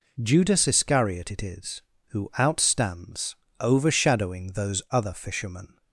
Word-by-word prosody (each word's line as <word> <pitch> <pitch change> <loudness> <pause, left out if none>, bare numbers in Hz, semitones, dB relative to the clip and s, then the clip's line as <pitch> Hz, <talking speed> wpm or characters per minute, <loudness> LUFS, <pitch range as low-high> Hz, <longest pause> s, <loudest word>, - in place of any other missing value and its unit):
Judas 170 - +4
Iscariot 105 - +2
it 105 +1 -10
is 95 -3 -10 0.3
who 100 -1 -6
outstands, 125 - +1 0.2
overshadowing 110 - +1
those 100 -1 -3
other 115 -7 -1
fishermen. 95 -1 -9
105 Hz, 100 wpm, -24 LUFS, 95-130 Hz, 0.3 s, Judas